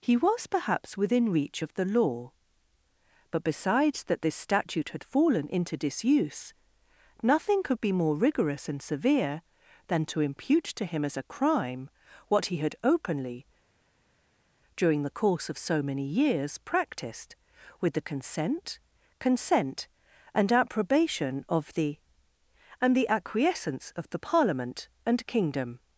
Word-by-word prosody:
He 240 -1 +4
was 410 - +2
perhaps 380 - -1
within 230 +2 +3
reach 155 -3 -1
of 160 - -6
the 185 - -1
law 140 - +1 1.0
but 165 -1 -2
besides 240 - +2
that 175 - -2
this 160 -1 +1
statute 200 -6 0
had - - -10
fallen 275 - +3
into 175 -3 -2
disuse, 245 - +1 0.7
nothing 320 - +3
could 260 -9 -2
be 210 -3 0
more 160 -5 +2
rigorous 150 - +1
and 140 -2 -5
severe 160 - +1 0.4
than 165 -3 +1
to 155 - -4
impute 155 - +1
to 220 - -5
him 160 -5 -3
as 145 - -2
a 135 - -4
crime 145 - -1 0.3
what 205 0 +3
he 180 - -3
had 155 -1 -2
openly, 145 - 0 1.3
during 160 -5 +3
the 145 -1 -6
course 195 -7 +1
of - - -6
so 155 -4 0
many 140 0 -4
years, 155 - +1
practised 360 0 -4 0.5
with 175 -3 +1
the 155 - -1
consent 275 - -3 0.4
consent 245 - +2 0.4
and 210 +2 +3
approbation 220 - +2
of 160 -3 -1
the 150 -3 -1 0.8
and 255 0 +5
the 255 -3 +3
acquiescence 220 - 0
of - - -8
the - - -5
parliament 155 - 0 0.2
and 235 +1 +2
kingdom. 140 - -2
180 Hz, 140 wpm, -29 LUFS, -, 1.3 s, and